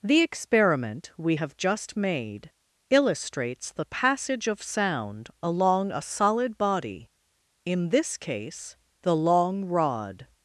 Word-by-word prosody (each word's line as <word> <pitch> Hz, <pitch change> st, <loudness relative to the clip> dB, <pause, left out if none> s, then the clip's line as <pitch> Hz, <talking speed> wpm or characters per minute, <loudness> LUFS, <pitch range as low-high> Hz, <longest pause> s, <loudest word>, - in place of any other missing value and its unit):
The 290 Hz, +10 st, +6 dB
experiment 170 Hz, -, +2 dB
we 165 Hz, -1 st, 0 dB
have 155 Hz, -2 st, -3 dB
just 195 Hz, +4 st, -2 dB
made 155 Hz, -, -4 dB, 0.4 s
illustrates 135 Hz, -, +1 dB
the 155 Hz, -, -5 dB
passage 260 Hz, -, 0 dB
of 215 Hz, -1 st, -2 dB
sound 115 Hz, -, -3 dB
along 185 Hz, +3 st, +2 dB
a -, -, -4 dB
solid 220 Hz, +3 st, +1 dB
body 180 Hz, -, -2 dB, 0.6 s
in 175 Hz, -1 st, -2 dB
this 290 Hz, +6 st, +2 dB
case -, -, -8 dB, 0.3 s
the 175 Hz, -2 st, +3 dB
long 175 Hz, +4 st, +3 dB
rod. 135 Hz, -, -2 dB
180 Hz, 120 wpm, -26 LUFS, 150-210 Hz, 0.6 s, The